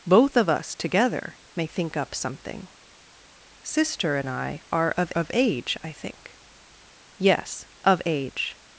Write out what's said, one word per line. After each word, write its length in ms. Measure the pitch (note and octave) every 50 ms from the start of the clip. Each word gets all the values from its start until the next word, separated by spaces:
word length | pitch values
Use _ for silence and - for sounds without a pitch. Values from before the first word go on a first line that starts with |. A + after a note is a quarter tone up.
| -
Both 300 | E3+ F3+ G#3+ C4+ C#4 -
of 140 | B3 G#3 E3+
us 240 | D3+ - - - -
together 640 | - - D#3 - F#3 A#3+ A#3+ F3 - - - - - - - -
may 120 | F3 E3
think 280 | D#3 - - E3+ D#3+ -
up 200 | D#3 C3+ - -
something." 540 | - - B2 C3 - - - - - - - - - - - - - - - - - - - - - - - - -
"Sister 540 | - - - D4+ D#4 - - - - D#3+ C#3+
and 120 | C#3 C3+
I 360 | C3 B2+ B2+ C3 C3+ C#3+ D3+ - -
are 240 | - E3 E3 E3 -
of 140 | - F3+ - -
of 140 | E3+ E3 -
age, 460 | - A3+ C4+ A#3+ D3+ B2 - - - -
I 120 | - D#3+ D3+
think?" 440 | - - - - - - - - - - - - - - - - - - - - - - - -
"Yes, 460 | - F#3+ G3 E3+ - - - - - - - - - -
of 160 | F#3+ F#3+ E3 -
age. 540 | E3+ D#3+ C#3+ C3+ - - - - - - - - - -